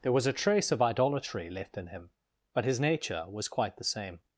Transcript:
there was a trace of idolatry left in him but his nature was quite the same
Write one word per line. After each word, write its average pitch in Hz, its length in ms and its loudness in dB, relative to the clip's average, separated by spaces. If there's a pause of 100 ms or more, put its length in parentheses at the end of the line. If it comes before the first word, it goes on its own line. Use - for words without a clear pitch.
there 131 100 2
was 123 140 4
a 135 80 2
trace 202 380 2
of 123 100 2
idolatry 120 680 2
left 92 280 -8
in 90 100 -8
him 87 220 -12 (440)
but 120 120 0
his 123 140 0
nature 139 480 -2
was 104 220 -8
quite 107 280 -4
the - 60 -14
same 95 380 -6 (160)